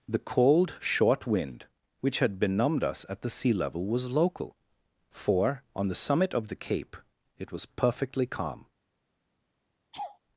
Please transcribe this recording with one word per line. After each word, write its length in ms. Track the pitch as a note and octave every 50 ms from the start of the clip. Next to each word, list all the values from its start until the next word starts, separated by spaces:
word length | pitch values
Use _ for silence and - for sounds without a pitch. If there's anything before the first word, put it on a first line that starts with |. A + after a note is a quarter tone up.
| _
The 120 | - G#2+ A2+
cold, 540 | _ - - C3 B2 C3+ D3+ E3+ F#3 E3+ - -
short 480 | - - - - A2 G#2+ C3 - -
wind 380 | B2 G#2+ F#2+ D2+ C2+ B1 A1+ - _ _ _ _ _ _ _
which 200 | - C3+ - -
had 180 | C#3 A2+ G2
benumbed 460 | F#2+ G2+ G2 F#2+ G2+ A#2 C#3+ E3 C#3 -
us 200 | C#2 C#2 - - -
at 120 | G2+ -
the 80 | - A#2+
sea 220 | - - - B2+
level 340 | A2 F#2 D2 C#2 D2 E2+ F#2
was 260 | G2+ A#2 B2 B2+ B2
local, 440 | B2 D3 E3+ F3+ _ - - - _ _ _ _ _ _ _ _ _ _ _ _
for, 540 | - - - - G2 F2+ G2 A#2+ C#3 B2+ _ _ _
on 140 | - G2+
the 80 | G2 F2+
summit 400 | - - - C#3+ D#3+ F#3 - -
of 140 | A#2+ A2 G#2+
the 60 | F#2+
cape, 420 | - - - G#2+ D#2+ C2+ _ - - _ _ _ _ _ _ _
it 140 | _ F#2+ -
was 140 | F2+ E2 -
perfectly 600 | _ _ - - B2 A#2 - C3+ B2+ - C3 B2+
calm. 400 | - - - F2+ D2+ B1 A1+ - _ _ _ _ _ _ _ _ _ _ _ _ _ _ _ _ _ _ _ _ _ _ _ _ _ - - G#5 - G5 _ _ _ _